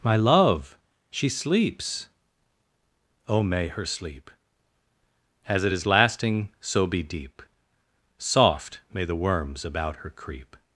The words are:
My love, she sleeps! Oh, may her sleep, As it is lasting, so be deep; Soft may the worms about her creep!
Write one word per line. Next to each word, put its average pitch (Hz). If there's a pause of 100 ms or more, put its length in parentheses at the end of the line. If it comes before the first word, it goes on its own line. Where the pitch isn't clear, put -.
My 113
love, 110 (320)
she -
sleeps! - (1200)
Oh, 107
may 90
her 85
sleep, 73 (1160)
As 98
it 98
is 92
lasting, 107 (120)
so 95
be 87
deep; 76 (760)
Soft - (100)
may 92
the 85
worms 82
about 78
her -
creep! - (180)